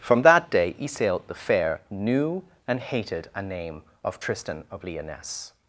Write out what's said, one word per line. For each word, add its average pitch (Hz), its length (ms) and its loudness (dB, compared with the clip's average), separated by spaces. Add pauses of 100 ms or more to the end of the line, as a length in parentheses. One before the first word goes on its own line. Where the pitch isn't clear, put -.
From 123 220 4
that 165 260 8
day 87 320 2
Iseult 107 460 -2
the 87 80 -10
Fair 82 460 0 (100)
knew 135 520 -2 (240)
and 127 120 -2
hated 101 560 -6
a 101 60 -6
name 85 420 -8 (200)
of - 160 -4
Tristan 90 540 -6
of 98 140 -14
Lyonesse. 78 680 -10 (160)